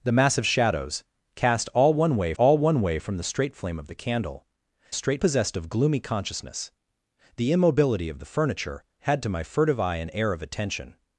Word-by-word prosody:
The 125 - 0
massive 130 -2 +4
shadows, - - +1 0.3
cast 120 -2 +2
all 140 +6 +7
one 155 -4 +2
way 85 -5 -1
all 140 +6 +7
one 150 -4 +3
way 80 -5 0
from 95 +3 -6
the - - -6
straight 135 +9 -2
flame 85 - -7
of 75 - -12
the 85 - -14
candle, 110 - -5 0.4
straight 135 +1 -2
possessed 130 - +1
of 80 -2 -10
gloomy 140 - +1
consciousness; 100 -4 -6 0.7
the 120 +6 0
immobility 150 - +3
of 75 -3 -10
the - - -15
furniture 125 - -3 0.2
had 140 -2 0
to - - -2
my 85 -4 -3
furtive 150 - +1
eye 90 -3 -1
an 80 0 -6
air 110 -1 -1
of 85 - -7
attention. 100 +5 -6
115 Hz, 195 wpm, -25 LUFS, 85-140 Hz, 0.7 s, all